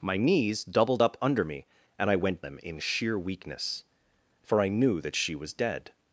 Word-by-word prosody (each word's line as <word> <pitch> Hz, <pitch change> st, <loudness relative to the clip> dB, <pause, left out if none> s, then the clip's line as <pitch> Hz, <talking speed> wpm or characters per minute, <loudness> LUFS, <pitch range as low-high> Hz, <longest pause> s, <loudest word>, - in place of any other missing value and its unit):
My 95 Hz, 0 st, -1 dB
knees 110 Hz, -, +3 dB
doubled 115 Hz, +6 st, +3 dB
up 115 Hz, -, +4 dB
under 135 Hz, +3 st, +3 dB
me 75 Hz, -5 st, -9 dB, 0.3 s
and 100 Hz, -, +1 dB
I 100 Hz, -, +5 dB
went 95 Hz, -2 st, -1 dB
them 70 Hz, 0 st, -12 dB
in 85 Hz, -3 st, -10 dB
sheer 110 Hz, +6 st, 0 dB
weakness, 95 Hz, 0 st, -6 dB, 0.6 s
for 105 Hz, -, +3 dB
I 95 Hz, -, +2 dB
knew 110 Hz, -3 st, +2 dB
that -, -, -5 dB
she -, -, +1 dB
was -, -, -9 dB
dead. -, -, -3 dB
100 Hz, 195 wpm, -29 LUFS, 90-115 Hz, 0.6 s, I